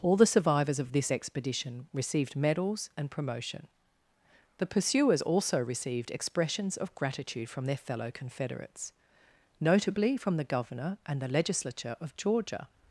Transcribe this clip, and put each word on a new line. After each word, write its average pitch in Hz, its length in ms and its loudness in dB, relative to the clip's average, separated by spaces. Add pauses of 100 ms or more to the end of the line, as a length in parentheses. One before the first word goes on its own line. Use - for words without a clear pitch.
All 180 140 6
the 226 80 12
survivors 147 540 4
of 127 140 -4
this 139 200 2
expedition 123 800 -4
received 139 440 -2
medals 165 600 0
and 143 160 -6
promotion. 123 560 -6 (920)
The 285 80 0
pursuers 240 560 4
also 175 380 2
received 123 540 -4
expressions 185 640 -2
of - 180 -8
gratitude 131 560 -6
from 131 160 -6
their 139 100 0
fellow 117 360 -6
Confederates, - 800 -8 (680)
notably 202 560 4
from 190 220 0
the 147 80 0
governor 127 600 -4
and 139 140 -2
the 131 80 -4
legislature 135 680 -2
of 156 180 -10
Georgia. 214 520 -2 (220)